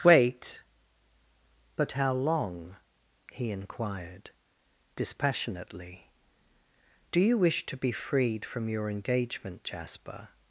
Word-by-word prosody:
'Wait? 125 -8 +8 1.1
But - - +1
how 135 0 +2
long?' 105 - -1 0.6
he 120 -4 -3
inquired, 100 -2 -7 0.6
dispassionately. 90 +1 -3 1.0
'Do 175 - +4
you 225 +6 +6
wish 175 -5 +3
to 130 - -5
be 130 -1 0
freed 120 -5 0
from 115 -2 -4
your 110 -1 -2
engagement, 105 -2 -2
Jasper? - - -7
120 Hz, 95 wpm, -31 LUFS, 100-130 Hz, 1.1 s, Wait